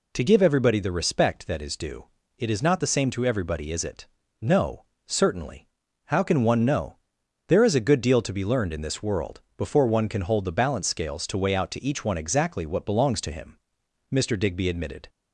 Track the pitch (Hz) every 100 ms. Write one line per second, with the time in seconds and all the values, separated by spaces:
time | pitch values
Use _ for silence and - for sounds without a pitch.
0 | _ - 127 208 185 139 120 107 95 87
1 | - - 139 - - 80 73 - 76 62
2 | - _ _ _ 110 101 156 180 160 143
3 | 135 120 123 104 85 82 76 82 - -
4 | - _ _ _ 113 180 78 - _ _
5 | _ - 190 92 73 71 _ _ _ _
6 | _ 156 190 160 113 117 117 135 71 -
7 | _ _ _ _ _ 180 240 143 107 143
8 | 117 127 107 98 95 127 92 78 78 -
9 | 107 95 69 - _ - 101 151 123 110
10 | 107 107 92 110 92 85 131 120 82 -
11 | 78 73 - 98 95 95 90 - 131 143
12 | 110 87 78 139 170 127 78 87 - 107
13 | 139 104 - 76 - _ _ _ _ _
14 | _ 131 123 107 104 90 90 87 78 -
15 | - _ _